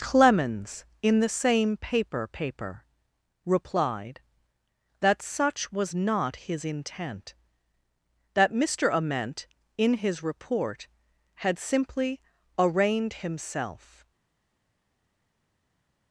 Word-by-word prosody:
Clemens 150 Hz, -, +5 dB, 0.2 s
in 220 Hz, 0 st, +6 dB
the 225 Hz, -, +4 dB
same 225 Hz, -3 st, +3 dB
paper 200 Hz, -, -2 dB
paper 120 Hz, -, -8 dB, 0.6 s
replied 150 Hz, -, -1 dB, 0.8 s
that 195 Hz, +1 st, +5 dB
such 285 Hz, -7 st, -1 dB
was 195 Hz, -3 st, -2 dB
not 190 Hz, -6 st, -1 dB
his 165 Hz, -3 st, -4 dB
intent, 150 Hz, -, -8 dB, 1.0 s
that 195 Hz, +2 st, +5 dB
Mister 280 Hz, +8 st, +2 dB
Ament 140 Hz, -5 st, -2 dB, 0.3 s
in 225 Hz, +3 st, +4 dB
his 195 Hz, -7 st, -3 dB
report 160 Hz, -2 st, -4 dB, 0.5 s
had 185 Hz, -2 st, -1 dB
simply 265 Hz, 0 st, -1 dB, 0.4 s
arraigned 200 Hz, +5 st, +3 dB
himself. 165 Hz, -5 st, -8 dB
185 Hz, 85 wpm, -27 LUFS, 150-220 Hz, 1.0 s, in